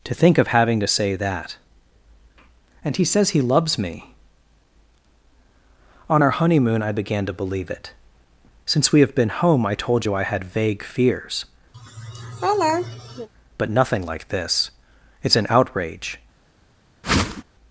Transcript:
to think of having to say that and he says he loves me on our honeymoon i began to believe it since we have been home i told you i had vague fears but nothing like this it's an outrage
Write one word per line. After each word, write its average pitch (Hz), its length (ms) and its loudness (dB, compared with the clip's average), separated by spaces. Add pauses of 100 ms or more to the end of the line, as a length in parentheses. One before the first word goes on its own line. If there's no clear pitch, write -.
to - 100 -4
think 170 220 6
of 131 100 2
having 117 320 4
to 101 80 0
say 101 280 0
that 95 420 -6 (1300)
and 143 140 -4
he 180 80 2
says 202 260 0
he 147 100 2
loves 139 360 2
me 85 380 -8 (1900)
on 151 140 4
our 139 80 4
honeymoon 127 520 2
i 107 100 -2
began 104 340 -2
to 95 80 -6
believe 95 360 -6
it - 220 -10 (760)
since - 260 2
we 151 100 8
have 123 120 4
been 113 160 2
home 147 360 2
i 101 80 -2
told 117 320 -2
you 104 100 -2
i 95 100 -2
had 92 300 -6
vague 107 300 -2
fears - 640 -2 (2250)
but 107 120 -2
nothing 110 340 2
like 80 240 -10
this - 420 -4 (520)
it's - 140 0
an 104 140 0
outrage 92 720 0 (1500)